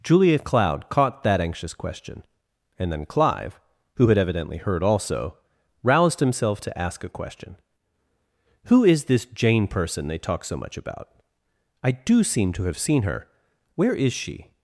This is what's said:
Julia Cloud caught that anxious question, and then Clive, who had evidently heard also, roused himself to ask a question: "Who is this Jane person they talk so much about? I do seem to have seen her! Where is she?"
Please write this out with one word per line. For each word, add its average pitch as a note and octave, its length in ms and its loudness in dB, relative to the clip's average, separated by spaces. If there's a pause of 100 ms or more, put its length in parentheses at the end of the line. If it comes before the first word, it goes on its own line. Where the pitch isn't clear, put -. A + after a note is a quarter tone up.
Julia E3+ 360 4
Cloud F2 500 0
caught C3+ 340 0
that G2 180 2
anxious E2 320 -6
question, - 520 -12 (540)
and F2+ 140 -2
then D2+ 140 -6
Clive, B2 540 -2 (360)
who B2 120 6
had G#2 100 6
evidently E2+ 380 -2
heard E2+ 260 -4
also, F2 540 -2 (460)
roused D#3 380 2
himself A#2+ 420 0
to - 160 -10
ask F2 260 -6
a F#2 40 -12
question: - 480 -12 (1080)
"Who B3 200 6
is E3 200 4
this B2+ 220 2
Jane A2+ 420 2
person E2+ 400 -4
they D#2+ 100 -6
talk E2 260 -6
so E2+ 120 -8
much - 220 -10
about? - 320 -12 (720)
I B2+ 100 0
do A3 320 2
seem F#2+ 300 0
to F#2 100 -4
have F2 140 -4
seen D3 240 0
her! C#2+ 260 -4 (460)
Where A3 200 0
is C3 180 0
she?" - 380 -12 (140)